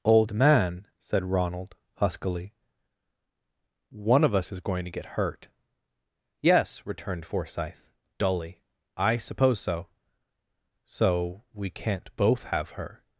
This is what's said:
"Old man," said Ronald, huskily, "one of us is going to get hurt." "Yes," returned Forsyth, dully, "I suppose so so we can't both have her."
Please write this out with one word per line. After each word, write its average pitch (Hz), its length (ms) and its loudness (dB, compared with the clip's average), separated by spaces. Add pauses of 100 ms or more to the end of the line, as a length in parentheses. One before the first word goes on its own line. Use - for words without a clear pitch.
"Old 110 300 4
man," 104 540 2 (100)
said - 260 -2
Ronald, 90 520 -2 (200)
huskily, 95 580 -4 (1400)
"one 117 320 2
of 120 100 2
us 95 180 0
is 92 80 -8
going 90 260 -2
to 90 60 -8
get - 260 -8
hurt." 92 320 -4 (920)
"Yes," 156 460 2
returned 92 400 -6
Forsyth, - 640 -6 (260)
dully, 92 460 -2 (340)
"I 110 220 0
suppose 123 420 0
so 85 280 -4 (920)
so 87 600 0 (120)
we 101 160 -6
can't - 460 -6
both 110 280 2
have 80 260 -4
her." - 340 -12 (160)